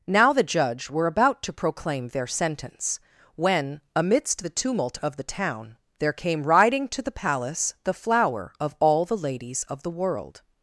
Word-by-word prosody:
Now 225 +8 +7
the 250 -4 +4
judge 135 - -1
were 160 +4 0
about 240 - +3
to 185 - -5
proclaim 155 -6 -3
their 125 0 -4
sentence, 155 +4 -2 0.4
when, 155 -5 0
amidst 190 - +2
the 170 - -5
tumult 220 - -2
of 150 -1 -3
the 135 - -7
town, 115 - -5 0.2
there 150 0 +1
came 160 -4 -3
riding 235 - +6
to 270 - -5
the 275 - -5
palace 140 - -1
the 185 - 0
flower 230 +1 +1
of 150 0 -3
all 155 +2 +5
the 225 +5 -2
ladies 130 - -4
of 140 - -10
the 175 - -5
world. 180 +2 -5
165 Hz, 175 wpm, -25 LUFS, 140-200 Hz, 0.4 s, Now